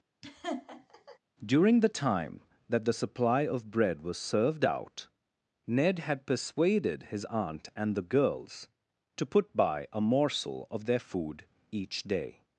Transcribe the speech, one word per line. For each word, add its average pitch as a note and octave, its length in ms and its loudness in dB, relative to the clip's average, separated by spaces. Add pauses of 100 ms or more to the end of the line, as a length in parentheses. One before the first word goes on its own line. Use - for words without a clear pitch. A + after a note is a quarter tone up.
(1400)
During F#3 360 6
the G#3+ 80 4
time F2 540 -2 (280)
that A#2 160 2
the A#2 80 2
supply B2 480 0
of A#2 300 -4
bread G2 300 2
was F2 160 -6
served C#3 460 0
out C2+ 440 -4 (600)
Ned D#3 320 2
had D3 260 -6
persuaded C#3+ 800 0
his G#2 220 -6
aunt F2 500 -4
and G#2+ 200 0
the G2+ 60 0
girls F2+ 680 -2 (480)
to D#3+ 80 -2
put - 300 0
by D#2 360 0
a A2 100 -2
morsel A2 680 0
of G#2+ 160 -8
their A#2+ 140 2
food D#2 460 -6 (260)
each G2 320 -6
day. E2+ 380 -4 (180)